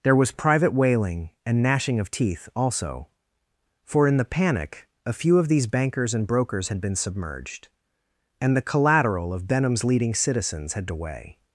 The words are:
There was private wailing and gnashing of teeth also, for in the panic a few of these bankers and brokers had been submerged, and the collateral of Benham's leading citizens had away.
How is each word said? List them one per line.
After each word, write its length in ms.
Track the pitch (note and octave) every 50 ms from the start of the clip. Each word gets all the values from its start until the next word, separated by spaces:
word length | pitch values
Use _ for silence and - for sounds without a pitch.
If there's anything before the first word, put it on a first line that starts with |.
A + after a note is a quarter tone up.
| -
There 120 | C3+ C3+
was 160 | C3 C3+ -
private 420 | - - - D#3 D3+ D#3 E3+ - A2
wailing 560 | C3 C3 B2+ B2 A2+ G#2 F#2 E2+ E2+ E2 E2 _ _ _
and 160 | A#2 A#2 A#2+
gnashing 380 | A#2+ B2+ C3+ C3+ - - B2 A2+
of 100 | G2+ -
teeth 400 | - - C3 G2+ E2+ - - - _
also, 540 | A2+ B2+ C3 - - - D2+ B1+ C2 D2+ _ _ _ _ _ _ _ _ _ _ _ _ _ _ _ _
for 240 | - - D3+ D3
in 100 | C#3+ C#3
the 80 | C3+ A#2+
panic 640 | _ - D#3 F#3 F3+ C#3 F2+ D2 - - - - _ _ _ _
a 80 | A#2+ A#2
few 240 | - - E3 F3
of 100 | F3+ E3
these 200 | D3+ D#3+ D3 B2
bankers 480 | G#2+ - B2+ C3 C3 - C3 B2 A2+ A#2
and 100 | A2+ G#2+
brokers 440 | F#2+ A#2 B2 B2+ - - G2 F#2 -
had 120 | G#2 F#2+
been 140 | F#2+ G2+ G2
submerged, 720 | - - G2+ F#2 G2 F2+ D#2 C#2 C2 C2 - - - - _ _ _ _ _ _ _ _ _ _ _ _ _ _ _
and 180 | C3+ C3 C3
the 60 | C3 -
collateral 680 | - - D3 C#3+ D3+ D#3 D#3 C3+ A2 G2 F2+ E2+ F2
of 160 | F#2 F2+ F2+
Benham's 360 | F#2+ B2+ C3 C3+ B2+ B2 A2+ -
leading 320 | B2 B2+ A#2+ A#2+ A#2 A2
citizens 580 | - - C#3+ B2+ A#2+ F#2+ - - D#2 D2+ D2 -
had 140 | G#2+ F#2 F2+
away. 520 | F2 D#2 E2 D#2 D2 A#1 A1+ - - _ _ _